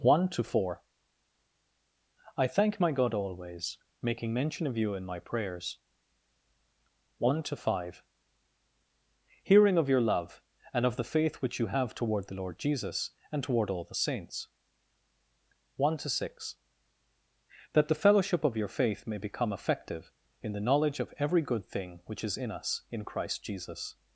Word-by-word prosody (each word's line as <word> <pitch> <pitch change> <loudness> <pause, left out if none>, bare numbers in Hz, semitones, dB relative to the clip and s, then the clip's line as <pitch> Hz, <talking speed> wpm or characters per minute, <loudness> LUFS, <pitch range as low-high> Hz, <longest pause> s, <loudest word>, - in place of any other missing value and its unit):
One 180 +4 +6
to 120 -10 -1
four 90 -6 -1 1.5
I 130 - +3
thank 205 +8 +2
my 175 -3 +4
God 130 -4 +2
always, 90 -4 -4 0.2
making 115 -1 -2
mention 150 +6 -1
of 130 -5 -2
you 110 -3 0
in 95 -1 -6
my 90 -1 -6
prayers, 90 -5 -4 1.4
one 140 +7 +3
to 145 - -3
five 90 - -3 1.4
hearing 200 -2 +8
of 160 -4 +4
your 130 -2 +5
love, 90 -7 0 0.3
and 125 0 +3
of 125 - 0
the 120 - -1
faith 155 +6 +1
which 130 -3 -3
you 115 - +1
have 130 -4 0
toward 105 -4 -1
the 95 - -7
Lord 95 -2 -6
Jesus, 145 -3 -1 0.2
and 150 -3 -2
toward 120 -6 +1
all 90 -3 -2
the - - -12
saints; - - -2 1.3
one 150 +3 +2
to 145 - -6
six - - -3 1.2
that 150 -1 +6
the 155 -1 +1
fellowship 195 -5 +6
of 130 -7 +2
your 105 -2 -1
faith 110 -4 0
may 110 -2 -4
become 105 +2 -2
effective, 85 -3 -3 0.3
in 105 - -4
the 105 +2 -3
knowledge 145 +2 +3
of - - -3
every 160 +4 +3
good 120 -8 -2
thing 90 -2 -6
which 110 -1 -7
is 105 -2 -1
in 125 -3 -4
us 110 - -3
in - - -6
Christ - - -4
Jesus. 95 -3 -7
120 Hz, 160 wpm, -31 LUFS, 100-145 Hz, 1.5 s, hearing